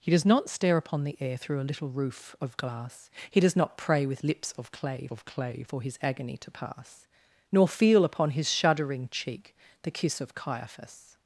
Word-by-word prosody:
He - - -4
does 175 +1 +5
not 230 +7 +6
stare 180 -4 +3
upon 155 -1 -2
the 145 +1 -5
air 130 -1 -3
Through 140 +2 -4
a 135 - -4
little 150 0 -5
roof 135 -1 -6
of 130 -5 -7
glass; 125 0 -8 0.2
He - - +5
does 185 -3 +5
not 180 - +2
pray 150 -5 +2
with 135 0 -5
lips 155 +1 -2
of 125 -1 -12
clay 135 -2 -7
of 115 -1 -12
clay 125 -2 -7
For 135 -4 -6
his 130 -1 -7
agony 135 -2 -4
to - - -16
pass; - - -13 0.5
Nor 190 -2 +7
feel 220 -4 +7
upon 155 -1 +1
his 155 +2 0
shuddering 140 -6 +2
cheek - - -7 0.3
The - - -5
kiss - - -2
of - - -9
Caiaphas. - - -10
140 Hz, 205 wpm, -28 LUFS, 130-160 Hz, 0.5 s, Nor